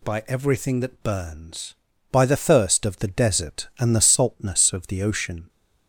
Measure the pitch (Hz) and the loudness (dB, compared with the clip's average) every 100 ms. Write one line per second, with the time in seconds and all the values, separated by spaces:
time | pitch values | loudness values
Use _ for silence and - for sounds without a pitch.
0 | - 107 - 127 143 127 135 127 127 _ | -4 -6 -4 -4 0 0 0 -2 -4 _
1 | 113 98 82 78 82 - - _ _ _ | -4 -4 -6 -14 -14 -14 -16 _ _ _
2 | _ 131 131 139 - 143 95 - 107 - | _ 2 4 2 4 4 4 0 -2 -4
3 | 104 - 117 - 76 - - - 117 113 | -4 0 0 0 -6 -12 -16 -2 2 4
4 | - - 123 _ 101 90 - 92 - 92 | 4 4 2 _ -6 0 0 0 -6 -4
5 | 104 104 - 85 82 _ _ _ | -2 -2 -6 -10 -14 _ _ _